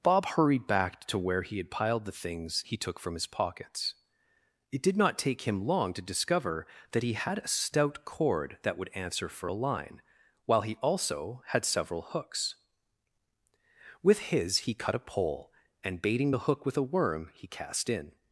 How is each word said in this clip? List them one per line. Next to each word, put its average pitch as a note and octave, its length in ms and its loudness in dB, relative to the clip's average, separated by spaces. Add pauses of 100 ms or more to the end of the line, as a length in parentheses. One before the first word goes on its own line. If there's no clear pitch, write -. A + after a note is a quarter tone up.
Bob F#3+ 260 6
hurried C#3+ 360 4
back F#2+ 400 2
to - 140 0
where F#2 240 2
he G#2 140 -6
had F2+ 120 -6
piled A2 360 0
the G2+ 60 -6
things E2 500 -4
he - 140 -4
took - 240 -6
from F2 140 -6
his E2 140 -6
pockets. - 680 -4 (760)
It C3+ 100 -4
did F#3+ 160 4
not G3+ 200 4
take - 240 -2
him G2+ 260 0
long C#3 260 0
to - 80 -6
discover F#2+ 640 -2 (260)
that A#2 120 0
he A#2+ 100 0
had C#3 260 -2
a - 80 -8
stout - 560 0
cord E2+ 600 0
that F2+ 140 0
would F#2 180 -6
answer F2+ 340 -4
for - 200 -6
a F#2 60 -2
line, A2 480 -4 (440)
while A2+ 160 6
he A2 160 -6
also B2 720 -2
had - 160 2
several E2+ 380 -2
hooks. - 540 -6 (1500)
With G3+ 160 8
his F#2+ 400 0
he A2+ 160 0
cut - 200 0
a B2 60 0
pole, D#2 500 -2 (320)
and F#2+ 220 -4
baiting B2 320 2
the C3 140 0
hook - 200 2
with C3+ 120 0
a C#3+ 60 2
worm, B2 520 0
he - 120 -16
cast - 420 -6
in. F2 240 -4 (180)